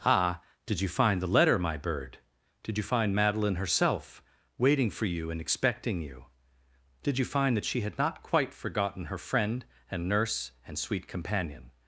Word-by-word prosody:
Ah! 90 -1 +4 0.2
Did - - -1
you 95 - +1
find 100 -1 +3
the 90 - -1
letter, 95 - +6
my 80 -3 -1
bird? 70 -4 -5 0.5
Did 110 -1 -3
you 105 - 0
find 110 -3 +1
Madeline 105 -1 +2
herself, 90 -1 +1 0.3
waiting 135 -1 +4
for 110 - -3
you 85 -4 -3
and 80 0 -5
expecting 120 -1 +1
you? 65 -5 -11 0.8
Did 140 -3 0
you 130 - +2
find 135 -2 +2
that 105 - -2
she 125 - 0
had 105 0 -5
not - - -1
quite - - +1
forgotten 100 -3 -3
her - - -5
friend 115 +4 -1 0.2
and 90 -2 -4
nurse 100 - +1 0.2
and - - -9
sweet - - -3
companion? 85 - -4
100 Hz, 175 wpm, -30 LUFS, 85-110 Hz, 0.8 s, letter